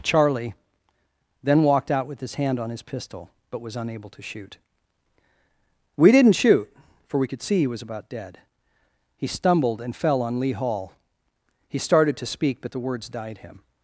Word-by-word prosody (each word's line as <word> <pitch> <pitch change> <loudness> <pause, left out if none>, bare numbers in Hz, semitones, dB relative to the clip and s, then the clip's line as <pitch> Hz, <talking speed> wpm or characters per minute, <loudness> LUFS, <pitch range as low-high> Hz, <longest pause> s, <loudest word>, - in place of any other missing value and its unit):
Charlie 140 -8 +2 0.9
then 145 +3 +5
walked 140 -1 +2
out 135 -1 0
with 145 -2 -12
his 130 -2 -9
hand 135 -3 -2
on 115 -1 -6
his 115 -1 -9
pistol, - - -12 0.2
but - - -9
was 115 -1 -11
unable 115 -3 -9
to - - -21
shoot. 105 -3 -12 1.4
We 170 +7 +9
didn't 250 -4 +8
shoot, 175 - +4 0.4
for 140 - -2
we 135 - 0
could 125 -1 -11
see 200 -3 0
he 145 - +2
was 120 -1 -7
about 110 -3 -12
dead. - - -12 0.8
He - - -6
stumbled 145 - +1
and 120 0 -8
fell 145 -6 0
on 120 +1 -4
Lee 130 0 -1
Hall. 105 -8 -5 0.7
He 140 - -6
started 155 0 +3
to 125 - -8
speak, 135 +2 -3
but - - -9
the 130 - -7
words 125 -2 -6
died 110 -4 -10
him. - - -20
130 Hz, 180 wpm, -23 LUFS, 115-145 Hz, 1.4 s, We